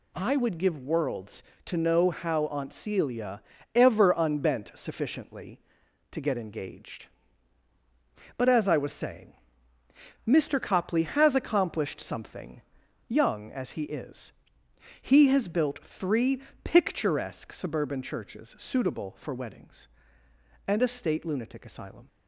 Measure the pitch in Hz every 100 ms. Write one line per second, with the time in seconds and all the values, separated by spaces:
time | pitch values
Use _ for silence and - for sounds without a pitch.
0 | _ - 196 285 240 165 180 151 127 165
1 | 143 101 95 - - _ - 170 165 165
2 | 180 - 170 160 151 147 139 - 208 208
3 | 147 117 104 101 _ - - 240 254 214
4 | 190 - 160 147 151 127 98 - - -
5 | 143 - 107 107 92 117 _ _ _ _
6 | _ - 139 120 110 107 95 82 - -
7 | - _ _ _ _ _ _ _ _ _
8 | _ _ - - 247 247 196 160 139 -
9 | 131 85 - - _ _ _ _ _ -
10 | - _ - 311 - - - 185 - 165
11 | 160 285 302 254 - 208 185 165 143 -
12 | - 127 104 107 117 123 _ _ _ _
13 | _ 240 247 107 107 135 131 - 151 143
14 | - - - _ _ _ _ _ - -
15 | - 277 277 269 190 170 147 - - -
16 | 185 226 254 269 - - - 349 - -
17 | 202 147 95 - - - 175 151 143 135
18 | 127 131 104 101 110 - - 254 190 113
19 | 98 - - 127 120 - - - - _
20 | _ _ _ _ _ - - 214 247 -
21 | 165 156 165 143 113 117 110 - 98 104
22 | 117 _